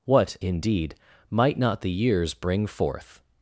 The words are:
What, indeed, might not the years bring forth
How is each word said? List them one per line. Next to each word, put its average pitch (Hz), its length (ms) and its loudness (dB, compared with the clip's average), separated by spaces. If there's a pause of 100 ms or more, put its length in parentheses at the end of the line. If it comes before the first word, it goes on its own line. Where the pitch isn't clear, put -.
What, 127 340 4
indeed, 90 560 -2 (340)
might 120 300 2
not 117 240 -2
the 92 100 -2
years 90 420 0
bring 98 340 -2
forth - 540 -6 (200)